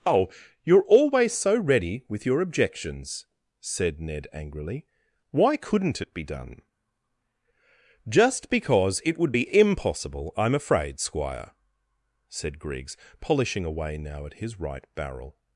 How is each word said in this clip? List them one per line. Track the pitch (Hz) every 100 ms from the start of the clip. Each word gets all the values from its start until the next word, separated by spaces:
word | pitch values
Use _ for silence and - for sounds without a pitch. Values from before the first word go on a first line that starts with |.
"Oh, | 180 113 92 - - _
you're | - 190
always | - 226 294 269 233
so | - 196
ready | 233 165 127 87 98 _
with | 104
your | 127 135
objections," | 185 147 107 - 80 69 67 - _ _ _ _
said | - - 90 76
Ned | 80 76 -
angrily. | 76 76 76 76 131 _ _ _ _ _
"Why | 139 226 302
couldn't | - 214 185 -
it | -
be | -
done?" | 76 71 62 - _ _ _ _ _ _ _ _ _ _ _ _ _ _ 113
"Just | 127 247 - -
because | 240 - 110 95 95
it | 160 165
would | 165
be | 120 - 190
impossible, | 214 190 95 80 - 71 76 -
I'm | 110
afraid, | 143 - 107 71 67
squire," | - 80 67 64 - _ _ _ _ _ _ _ _
said | - 78 69
Griggs, | 76 65 65 - - _
polishing | - 147 120 101
away | 85 78 76 76
now | 76 73 73
at |
his | - 113 104
right | 78 67 _
barrel. | - 71 65 64 _ _